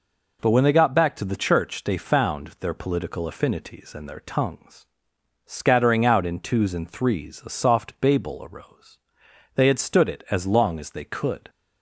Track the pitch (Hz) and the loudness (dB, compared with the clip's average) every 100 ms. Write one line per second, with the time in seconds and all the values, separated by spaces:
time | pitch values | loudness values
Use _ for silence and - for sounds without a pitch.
0 | _ _ _ _ 117 117 143 147 151 127 | _ _ _ _ 2 4 6 4 4 2
1 | 156 - 95 98 - 156 85 - - 92 | 0 -2 -6 -4 0 0 0 -6 -4 -4
2 | - 147 107 76 69 - 90 - - 87 | 0 0 0 -4 -8 -8 -6 -6 -4 -4
3 | 85 90 82 - 143 85 - - - - | -4 -6 -8 -2 -2 -2 -8 -20 -16 -14
4 | 73 76 - - 110 80 _ - _ _ | -12 -14 -6 -2 -2 -6 _ -20 _ _
5 | _ _ _ _ _ - - 123 120 113 | _ _ _ _ _ -4 2 4 4 4
6 | 120 110 87 85 - 117 101 87 82 - | 4 2 0 -6 -2 0 0 -2 -8 -2
7 | 127 92 71 - - - 127 117 - - | -2 -2 -6 -16 -14 -2 2 2 -2 -2
8 | 135 139 78 67 - 71 - _ _ _ | 0 2 -2 -10 -12 -16 -20 _ _ _
9 | _ _ _ _ _ - 131 135 - 190 | _ _ _ _ _ 2 2 2 2 2
10 | 107 - - 95 92 110 110 80 73 - | 2 -2 -4 -4 2 2 2 -2 -8 -12
11 | 73 - 139 87 - _ _ _ | -10 -6 -6 -6 -14 _ _ _